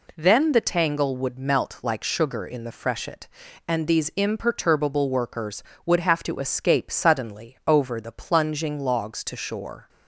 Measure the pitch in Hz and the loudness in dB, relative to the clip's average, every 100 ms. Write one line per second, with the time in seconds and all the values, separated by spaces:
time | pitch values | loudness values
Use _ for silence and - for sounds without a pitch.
0 | - - 160 240 311 247 - 180 160 151 | -20 0 4 4 4 2 2 0 0 2
1 | 139 127 131 123 135 135 104 - 120 113 | 0 0 -4 -2 0 0 0 -4 -4 -4
2 | - - 147 123 87 123 117 - 131 117 | -4 -2 -2 -2 -6 -6 -10 -4 -4 -4
3 | - - - - - - - 165 156 165 | -8 -12 -18 -20 -20 -14 -4 -2 4 2
4 | 151 - 202 214 233 - 175 151 147 143 | 2 -2 -2 0 -2 0 2 2 2 0
5 | 139 127 120 117 107 - - - - 175 | 0 0 -2 -4 -6 -8 -16 -10 0 2
6 | 175 165 - - 135 - - 147 - - | 4 2 0 -4 -6 -2 2 2 0 2
7 | 170 151 113 104 117 _ - 151 131 117 | 4 4 0 -12 -18 _ 2 2 2 -6
8 | 110 - - 165 156 151 156 147 135 123 | -8 -16 0 0 2 -2 -4 -4 -2 -2
9 | 107 - - 123 - 107 90 55 - _ | -2 -10 -10 -10 -8 -8 -8 -12 -18 _